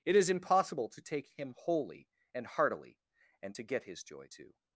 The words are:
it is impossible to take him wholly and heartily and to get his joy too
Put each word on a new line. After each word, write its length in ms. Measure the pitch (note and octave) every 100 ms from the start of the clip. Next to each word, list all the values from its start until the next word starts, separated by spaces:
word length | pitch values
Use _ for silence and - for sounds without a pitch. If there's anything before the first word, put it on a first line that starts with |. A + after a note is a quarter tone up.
it 100 | -
is 140 | G3+ F3+
impossible 600 | F#3 - F#3+ - D#3 A2
to 120 | -
take 260 | - D3 -
him 240 | - C3+ A#2+
wholly 500 | - E3 A2 C#2 - _ _
and 140 | B2 A2+
heartily 520 | - C#3+ F2+ B1+ _ _ _ _ _
and 140 | G2
to 100 | G#2
get 200 | A2 B2+
his 200 | - E2+
joy 240 | - C#2 C#2
too 240 | - C#2 _ _